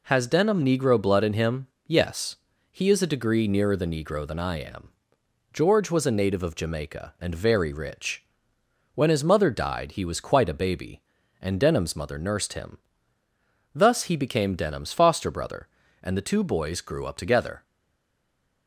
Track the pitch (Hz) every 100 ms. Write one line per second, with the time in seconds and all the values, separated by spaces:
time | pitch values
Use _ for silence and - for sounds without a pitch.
0 | - 131 120 165 214 196 131 131 131 120
1 | 98 98 107 107 113 127 131 _ - 160
2 | - - - - _ _ _ - 190 202
3 | 175 143 113 113 110 98 101 98 90 80
4 | 76 76 76 80 90 82 65 - - _
5 | _ _ _ _ _ - 160 214 185 165
6 | 143 104 101 95 87 - 82 80 78 -
7 | - _ 87 82 113 110 78 73 71 -
8 | - - _ _ _ _ _ _ _ -
9 | 151 151 156 208 185 104 69 60 69 -
10 | 87 85 - 139 98 73 95 90 50 50
11 | _ _ _ _ 92 95 143 151 85 78
12 | 73 71 90 104 - - - - _ _
13 | _ _ _ _ _ _ _ 139 214 240
14 | - 165 135 120 98 87 80 71 73 -
15 | 135 - - 65 65 50 - _ _ _
16 | - 95 - 208 202 90 76 90 - 71
17 | 67 - 92 120 - - _ _ _ _
18 | _ _ _ _ _ _